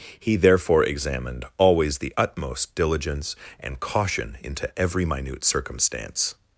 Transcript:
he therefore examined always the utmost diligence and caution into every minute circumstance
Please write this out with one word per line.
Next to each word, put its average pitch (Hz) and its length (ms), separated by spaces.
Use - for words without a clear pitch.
he 113 160
therefore 90 480
examined 64 600
always 82 400
the - 200
utmost - 580
diligence 76 600
and 64 200
caution 92 640
into - 340
every 90 280
minute 67 420
circumstance - 920